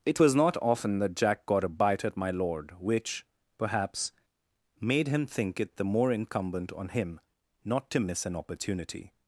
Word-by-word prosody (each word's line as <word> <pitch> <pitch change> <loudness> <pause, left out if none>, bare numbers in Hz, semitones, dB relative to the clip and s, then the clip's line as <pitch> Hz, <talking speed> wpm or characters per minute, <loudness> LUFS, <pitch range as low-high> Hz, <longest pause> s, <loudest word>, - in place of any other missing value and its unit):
It 155 - +1
was 155 -5 +9
not 155 +5 +5
often 115 -4 +2
that 100 -3 0
Jack 105 +4 +2
got 100 -2 +3
a - - 0
'bite' 100 +5 +2
at - - -1
my 95 0 -1
lord, 85 -4 -3
which, 110 +4 -1 0.3
perhaps, - - -1 0.7
made 140 +7 +2
him 150 0 +1
think 95 -6 -3
it 110 -4 -3
the 100 - -3
more 115 +6 +3
incumbent 95 -5 -3
on 95 -1 -8
him 95 -8 -3 0.5
not - - -1
to - - +2
miss 90 -2 -1
an 90 -1 -4
opportunity. 90 +2 -6
100 Hz, 180 wpm, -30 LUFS, 90-120 Hz, 0.7 s, was